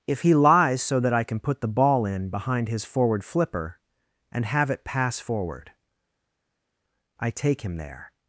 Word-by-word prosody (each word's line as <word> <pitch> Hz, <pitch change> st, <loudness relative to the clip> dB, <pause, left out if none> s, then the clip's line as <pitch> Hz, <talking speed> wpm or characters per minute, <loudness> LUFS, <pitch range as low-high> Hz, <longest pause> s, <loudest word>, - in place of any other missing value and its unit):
If 140 Hz, -3 st, -3 dB
he 170 Hz, 0 st, +7 dB
lies 150 Hz, -3 st, +6 dB
so 130 Hz, -1 st, 0 dB
that 125 Hz, -1 st, +1 dB
I 115 Hz, -1 st, +2 dB
can 110 Hz, -1 st, -6 dB
put 140 Hz, +4 st, -4 dB
the 120 Hz, -, -3 dB
ball 130 Hz, +2 st, +3 dB
in 95 Hz, -1 st, -5 dB
behind 115 Hz, +4 st, -3 dB
his 110 Hz, -2 st, -4 dB
forward 115 Hz, -6 st, 0 dB
flipper, 90 Hz, -, -3 dB, 0.5 s
and 120 Hz, -1 st, -3 dB
have 145 Hz, +5 st, +1 dB
it 135 Hz, -, -4 dB
pass 130 Hz, -2 st, -2 dB
forward, 100 Hz, -8 st, -7 dB, 1.5 s
I 115 Hz, -, -2 dB
take 145 Hz, +1 st, -1 dB
him 90 Hz, -6 st, -7 dB
there. 70 Hz, -5 st, -13 dB
120 Hz, 175 wpm, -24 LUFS, 105-140 Hz, 1.5 s, he